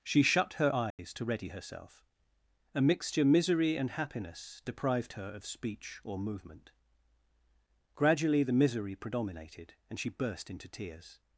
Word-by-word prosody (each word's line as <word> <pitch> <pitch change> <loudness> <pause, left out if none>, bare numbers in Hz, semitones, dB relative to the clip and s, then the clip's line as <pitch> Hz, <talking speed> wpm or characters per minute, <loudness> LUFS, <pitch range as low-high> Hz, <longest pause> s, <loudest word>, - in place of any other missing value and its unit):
She 145 - +5
shut 185 +6 +4
her 145 -3 +3
eyes 105 -9 -4
to 120 - -6
ready 115 -2 -3
herself; - - -14 0.7
a 140 - -1
mixture 150 0 +3
misery 165 +1 +5
and 130 -2 -2
happiness 120 - -8
deprived 125 -3 -2
her 100 -1 -9
of 105 -1 -14
speech 110 -4 -8
or 100 -3 -8
movement. 95 -5 -9 1.2
Gradually 150 -1 +4
the 130 -2 -1
misery 120 -7 +2
predominated 85 -8 -8
and - - -10
she - - -2
burst - - -6
into - - -12
tears. 80 0 -12
120 Hz, 140 wpm, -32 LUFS, 100-145 Hz, 1.2 s, She